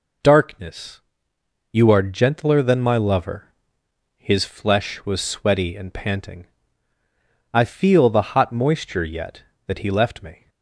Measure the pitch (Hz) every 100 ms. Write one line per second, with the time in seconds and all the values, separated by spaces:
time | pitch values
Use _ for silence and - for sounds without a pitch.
0 | _ _ 143 151 - - 82 - - -
1 | _ _ _ _ _ _ _ 110 113 101
2 | 98 92 123 147 151 147 123 127 123 120
3 | 104 95 92 98 _ _ _ _ _ _
4 | _ _ - 101 - - 107 101 - -
5 | - 95 - - 104 95 87 98 95 -
6 | 104 98 - 92 85 _ _ _ _ _
7 | _ _ _ _ _ 117 120 - 190 185
8 | 123 107 - 135 127 120 135 160 - 90
9 | 80 80 85 - _ _ - 95 101 98
10 | 120 - 80 - _ _